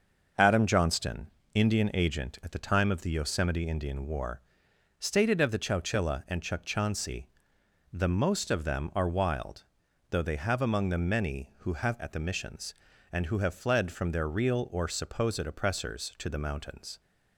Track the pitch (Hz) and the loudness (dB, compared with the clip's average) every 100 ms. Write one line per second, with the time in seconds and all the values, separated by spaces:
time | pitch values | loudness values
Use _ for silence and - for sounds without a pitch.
0 | _ _ _ - 101 110 107 98 85 - | _ _ _ 6 6 8 6 6 6 2
1 | - 55 - _ _ 107 110 110 107 95 | -4 -6 -12 _ _ 4 4 4 2 4
2 | 85 78 65 - - - - 98 101 90 | 2 0 -6 -8 -10 -10 0 2 4 0
3 | 87 80 76 - 87 85 82 80 71 69 | -2 -2 -2 0 0 0 0 -2 -2 -6
4 | 69 76 62 62 _ _ _ _ _ _ | -4 -4 -4 -8 _ _ _ _ _ _
5 | - 196 220 190 139 107 - 95 - 110 | -2 2 2 4 2 0 0 -2 0 0
6 | 82 69 - 87 - 87 - - 104 101 | 0 -2 -4 -4 -4 -6 -4 -2 -2 -2
7 | - 60 - _ _ _ _ _ _ 87 | -6 -8 -12 _ _ _ _ _ _ 0
8 | 90 90 156 202 - 92 76 67 78 98 | 2 4 2 0 -2 -2 0 -2 -2 0
9 | 90 87 92 67 50 - _ _ _ _ | 0 2 0 0 -6 -14 _ _ _ _
10 | _ 87 82 73 95 127 127 107 95 87 | _ -2 0 -2 -2 0 2 2 2 2
11 | 87 113 87 67 65 _ - 85 120 117 | 2 0 -2 -4 -10 _ -6 -2 -2 -4
12 | 73 80 80 95 - - - - - - | -6 -4 -4 -4 -8 -12 -14 -14 -20 -20
13 | _ 87 82 104 95 - 123 123 90 - | _ -4 -2 0 -2 -2 0 2 0 -2
14 | 87 82 78 90 127 123 - 87 85 - | -2 0 0 0 0 0 -2 -2 -2 -4
15 | - - 117 - 73 - 101 92 62 53 | -6 -2 -2 0 -6 -2 -2 -2 -6 -8
16 | - - 82 73 73 73 - - - - | -10 -8 -6 -4 -4 -4 -8 -14 -14 -16
17 | _ _ _ | _ _ _